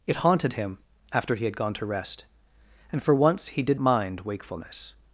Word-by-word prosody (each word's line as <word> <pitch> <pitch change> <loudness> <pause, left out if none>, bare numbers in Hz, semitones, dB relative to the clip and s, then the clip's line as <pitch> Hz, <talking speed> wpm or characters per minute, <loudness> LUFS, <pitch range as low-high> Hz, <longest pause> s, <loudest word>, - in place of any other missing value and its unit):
It - - +1
haunted 165 -6 +4
him 100 -6 -6 0.3
after 120 - +1
he 115 +1 -4
had 110 -1 -3
gone 105 -1 -2
to - - -5
rest, 100 -4 -5 0.7
and - - -3
for 150 - +6
once 155 +5 +4
he 140 - -2
did 140 +1 +2
mind 105 -9 +2
wakefulness. 100 0 -7
115 Hz, 185 wpm, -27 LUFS, 100-140 Hz, 0.7 s, for